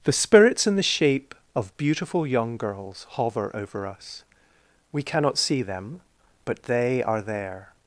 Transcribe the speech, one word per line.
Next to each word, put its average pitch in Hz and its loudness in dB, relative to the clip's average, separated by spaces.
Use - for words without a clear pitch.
The - 2
spirits 220 6
in 202 2
the 196 2
shape 139 0
of 120 -4
beautiful 156 -2
young 117 0
girls 98 -8
hover 117 -2
over 101 -8
us. - -14
We 147 -4
cannot 143 0
see 135 -2
them, 98 -8
but - -6
they 123 0
are 110 -2
there." 98 -8